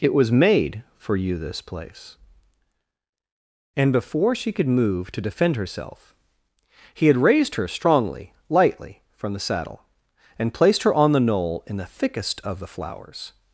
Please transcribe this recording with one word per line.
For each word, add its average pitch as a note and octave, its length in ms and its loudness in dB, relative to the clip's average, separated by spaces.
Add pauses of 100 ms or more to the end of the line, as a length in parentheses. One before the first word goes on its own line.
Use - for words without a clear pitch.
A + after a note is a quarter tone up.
"It C#3+ 140 2
was B2 160 4
made B2 520 2 (140)
for - 180 -4
you F#2 220 -2
this D#2+ 240 -8
place." - 560 -14 (1600)
And C#3 160 2
before D#3 400 0
she A#3+ 180 -4
could E3 160 -2
move G#2+ 440 0
to A2+ 100 -6
defend D3 360 -2
herself - 580 -10 (800)
he D#3 100 0
had C#3+ 120 6
raised B3 380 2
her G2 120 -2
strongly, G2+ 680 0 (160)
lightly - 600 0
from G#2 220 -8
the G2 60 -8
saddle, C#2+ 440 -6 (560)
and A#2 160 -2
placed G3 260 4
her G#3+ 120 2
on D3+ 180 4
the D3 80 4
knoll F#2+ 480 0
in G#2 100 -8
the F#2 80 -8
thickest - 580 -6
of G2 160 -6
the F#2+ 80 -12
flowers. - 680 -14 (200)